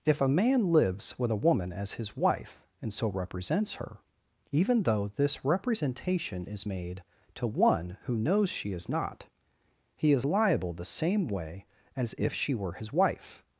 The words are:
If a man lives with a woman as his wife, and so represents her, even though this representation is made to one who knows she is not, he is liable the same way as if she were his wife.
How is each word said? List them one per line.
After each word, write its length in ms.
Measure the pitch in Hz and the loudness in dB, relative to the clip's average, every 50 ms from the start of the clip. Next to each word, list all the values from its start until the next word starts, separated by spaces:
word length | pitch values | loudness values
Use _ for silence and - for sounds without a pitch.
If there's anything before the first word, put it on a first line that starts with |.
| _ | _
If 160 | 160 143 - | 2 2 4
a 80 | 139 | 4
man 440 | 131 139 170 214 247 269 254 214 175 | 4 4 4 4 4 2 2 2 4
lives 420 | 165 156 120 95 92 98 - - - - | 6 6 6 4 2 0 -2 -2 0 0
with 100 | 127 110 | 0 0
a 60 | 113 | 0
woman 360 | 104 123 165 156 104 90 92 | 2 4 2 2 2 0 -4
as 220 | 85 95 101 - - | -4 -4 -4 -4 -4
his 240 | - 113 104 - | -6 -8 -8 -4
wife, 460 | 131 170 185 110 - - - - - _ _ _ _ | 0 2 2 2 0 -6 -14 -18 -20 _ _ _ _
and 100 | - 110 | -8 -6
so 160 | - - 120 | -4 -2 -2
represents 680 | 107 98 95 90 - - 92 95 - 147 202 214 - - | -2 0 -2 -4 -4 -6 -6 -2 0 0 0 0 -2 -4
her, 240 | - - - - - _ _ _ _ _ _ _ _ _ _ | -8 -8 -10 -10 -16 _ _ _ _ _ _ _ _ _ _
even 320 | - 147 190 240 247 233 170 | 0 0 2 4 2 2 4
though 240 | 113 110 104 101 | 4 2 2 0
this 380 | 98 - - 143 143 - - - | -2 0 0 0 0 0 -2 0
representation 1000 | 131 170 190 - 247 233 - 151 131 127 - - 180 185 175 - - 98 90 90 | 0 0 0 0 -2 0 0 0 -2 -4 -4 -2 -2 -2 -2 -2 -4 -6 -6 -6
is 200 | 95 104 98 - | -6 -6 -4 -4
made 380 | 104 95 90 87 87 90 92 - _ _ _ _ _ _ | -4 -4 -4 -4 -6 -8 -10 -12 _ _ _ _ _ _
to 120 | - 123 | -4 -4
one 500 | 110 110 156 220 240 127 80 87 90 92 - | -2 0 2 2 2 2 0 -2 -8 -10 -8
who 120 | - - 123 | -4 -2 -2
knows 340 | 110 110 143 190 214 208 175 | 0 2 2 2 2 2 0
she 220 | - - - 107 | -2 -4 -4 -4
is 180 | 95 85 - - | -4 -4 -4 -4
not, 380 | 135 165 127 - - _ - _ _ _ _ _ _ _ _ _ _ _ _ _ _ | -4 -4 -4 -4 -8 _ -20 _ _ _ _ _ _ _ _ _ _ _ _ _ _
he 160 | _ - 151 | _ 2 4
is 120 | 143 123 | 4 4
liable 520 | 120 143 175 208 220 202 151 95 92 87 82 | 2 0 2 2 4 2 2 2 0 -2 -4
the 100 | 87 - | -4 -4
same 440 | - - - 143 170 208 214 180 113 | -4 -2 0 0 2 2 2 0 0
way 360 | 104 92 82 78 82 98 - _ _ _ _ _ _ | -2 -2 -4 -6 -8 -12 -14 _ _ _ _ _ _
as 180 | 135 123 113 - - | -4 -2 -2 -2 0
if 160 | - 104 - | -2 -2 0
she 200 | - - - 135 | -2 -2 -2 -2
were 180 | 107 98 90 | -2 -2 -6
his 200 | 87 - - 101 | -6 -6 -10 -4
wife. 500 | 117 160 196 147 82 - - - - - _ _ _ | 2 2 2 2 0 -4 -12 -20 -20 -20 _ _ _